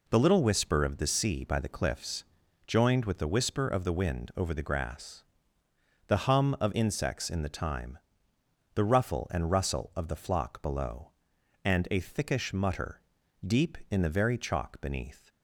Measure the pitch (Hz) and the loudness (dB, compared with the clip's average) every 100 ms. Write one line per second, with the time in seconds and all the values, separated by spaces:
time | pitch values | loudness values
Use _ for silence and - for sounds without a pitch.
0 | _ 113 151 196 117 95 - 76 71 71 | _ 4 6 6 6 2 2 2 2 0
1 | 76 - 113 71 67 71 73 - 78 60 | -2 0 -2 -2 -2 -4 -4 -2 -2 -2
2 | - - - _ _ _ - 110 120 127 | -8 -10 -12 _ _ _ 0 2 4 2
3 | 110 90 78 107 - - 135 95 90 85 | 0 -2 0 0 0 -4 -2 -2 0 0
4 | 92 62 60 - 85 78 73 69 62 - | 0 -2 -6 -4 -2 -2 -2 -2 -4 -10
5 | - - _ _ _ _ _ _ _ _ | -16 -20 _ _ _ _ _ _ _ _
6 | _ 101 - 135 139 - 104 - 110 - | _ 0 4 4 4 0 0 2 0 0
7 | 67 - - 87 76 - 80 65 60 67 | -4 -4 -4 -2 -4 -4 -4 -4 -8 -14
8 | _ _ _ _ _ _ _ - 104 127 | _ _ _ _ _ _ _ -2 4 4
9 | - 67 - 85 82 95 95 65 - - | 2 -4 -2 -2 2 2 2 -4 -6 -8
10 | 80 78 - 90 58 - 78 69 65 57 | -6 -8 -2 -2 -2 -6 -4 -4 -4 -6
11 | - _ _ _ _ _ 98 90 87 98 | -16 _ _ _ _ _ 2 2 2 -2
12 | - - 147 131 - 95 98 - - - | -2 -6 -2 -2 -2 -2 -2 -2 -8 -10
13 | _ _ _ _ 92 117 165 - - 98 | _ _ _ _ 0 2 2 -4 -4 0
14 | 85 90 110 120 - 80 - - 67 67 | 2 2 0 0 -2 -4 -4 -8 -6 -6
15 | 64 - _ _ | -8 -14 _ _